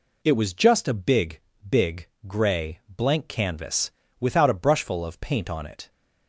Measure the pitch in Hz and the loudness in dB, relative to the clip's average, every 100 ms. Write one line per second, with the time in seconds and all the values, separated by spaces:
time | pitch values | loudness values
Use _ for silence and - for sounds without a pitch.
0 | _ _ 156 120 104 90 226 233 - 110 | _ _ 2 2 0 4 4 4 0 -4
1 | 92 123 82 - _ _ 98 127 87 85 | 2 2 0 -8 _ _ 0 2 2 -4
2 | - _ 98 104 107 87 78 80 _ - | -16 _ -8 0 0 0 -4 -10 _ -4
3 | 123 156 - - 95 78 - - - _ | 0 0 -2 -4 -2 -4 -6 -6 -6 _
4 | _ _ 123 170 143 95 135 151 - 87 | _ _ 0 4 2 4 0 0 -2 -4
5 | 82 - - 131 87 80 76 - - _ | -4 -8 -4 -4 -4 -8 -8 -14 -20 _
6 | _ _ | _ _